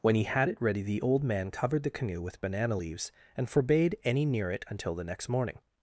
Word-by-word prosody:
When 110 0 +6
he 110 - +4
had 130 +4 +3
it - - -2
ready 105 -3 +1
the 105 +1 -2
old 135 +3 +3
man 95 -5 0
covered 145 +8 0
the 145 - -1
canoe 90 -11 -4
with 90 +2 -9
banana 105 +3 0
leaves 85 -3 -5 0.2
and 130 -2 -2
forbade 150 +6 +4
any 135 +5 +3
near 110 -10 0
it - - -4
until 100 -5 -4
the 90 +1 -6
next 90 +3 -6
morning. 125 -1 -1
110 Hz, 235 wpm, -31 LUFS, 95-130 Hz, 0.2 s, When